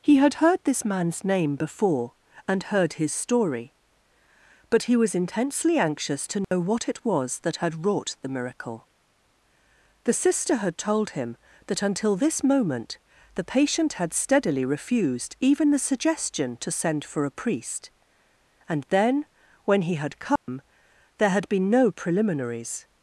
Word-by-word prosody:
He 295 -1 +7
had 285 +1 +4
heard 335 +3 +5
this 265 -5 +1
man's 185 -4 -2
name 175 -7 +1
before, 155 - -1 0.3
and 190 0 -2
heard 185 -7 +2
his 155 -3 -2
story.... 165 - 0 1.0
But 230 -2 +4
he 245 - +3
was 225 -4 +3
intensely 265 - +1
anxious 150 - -1
to 205 - -3
know 185 -2 -1
what 220 - -1
it 260 - -5
was 140 - -1
that 170 -3 -3
had 165 -1 -3
wrought 205 -1 -1
the 135 - -8
miracle. 125 -3 -8 1.2
The 235 - +2
sister 360 - +2
had 180 -8 -3
told 215 -1 0
him 120 -4 -7 0.3
that 205 -1 -2
until 200 +1 +1
this 305 - +1
moment 235 - +1 0.3
the 190 - -4
patient 290 - +2
had 175 -2 -4
steadily 170 - +2
refused 145 - -1
even 290 +3 +4
the 285 - +4
suggestion 265 - -1
to 180 - -6
send 160 -3 -1
for 150 -2 -3
a 140 - -4
priest. - - -5 0.8
And 150 -5 -3
then, 240 +10 +3 0.4
when 200 -1 +4
he 180 0 -1
had 145 -2 -6
come, 135 - -3 0.6
there 210 -2 +4
had 205 +2 0
been 195 -1 +1
no 245 -3 +6
preliminaries. 160 - -2
195 Hz, 155 wpm, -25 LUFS, 150-245 Hz, 1.2 s, He